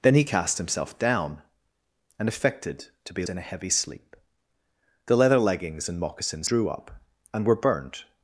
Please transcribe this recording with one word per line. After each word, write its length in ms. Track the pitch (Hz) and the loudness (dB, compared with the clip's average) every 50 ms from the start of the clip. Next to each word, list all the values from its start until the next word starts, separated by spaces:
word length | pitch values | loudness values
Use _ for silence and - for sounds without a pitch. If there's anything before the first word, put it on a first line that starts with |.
Then 140 | - 127 135 | 6 6 6
he 80 | 151 143 | 6 4
cast 340 | - - 92 82 - - | 4 0 -2 0 -2 -4
himself 400 | - 87 85 - 85 73 - - | -4 -4 -4 -4 -4 -4 -6 -4
down 440 | _ 110 120 127 104 80 71 73 73 _ _ _ _ _ _ _ _ _ _ _ _ _ _ _ - | _ 0 0 0 0 -2 -4 -8 -14 _ _ _ _ _ _ _ _ _ _ _ _ _ _ _ -4
and 80 | 110 | -4
affected 600 | 110 - - - 135 - - - 85 71 - - _ _ _ _ | -4 -2 0 0 0 0 -2 -10 -10 -10 -10 -14 _ _ _ _
to 80 | - 85 | -10 -8
be 120 | 95 90 87 | -6 -6 -4
in 100 | 87 90 | -6 -8
a 40 | |
heavy 280 | 87 - 95 87 95 92 | -10 -10 -12 -10 -6 -4
sleep. 460 | - - - - - - _ _ - _ _ _ _ _ _ _ _ _ _ _ _ _ _ _ _ _ _ | -2 -2 -4 -6 -12 -18 _ _ -20 _ _ _ _ _ _ _ _ _ _ _ _ _ _ _ _ _ _
The 100 | - 123 | 2 6
leather 220 | 120 127 131 135 127 | 6 8 6 6 6
leggings 500 | 110 98 92 80 87 80 78 78 - - | 4 2 0 0 -4 -8 -8 -8 -8 -8
and 100 | 87 87 | -6 -4
moccasins 500 | 85 76 - - - - - 78 80 | -6 -6 -6 -6 -8 -8 -6 -6 -4
drew 240 | - 117 117 107 85 | -2 0 0 0 -2
up 220 | - - - - - - _ _ _ _ _ _ - | -4 -8 -12 -20 -20 -20 _ _ _ _ _ _ -6
and 120 | 110 107 | -2 2
were 100 | 113 113 | 2 2
burned. 480 | - - 135 90 73 67 67 - - - _ _ _ | 4 2 0 0 0 -6 -10 -16 -18 -20 _ _ _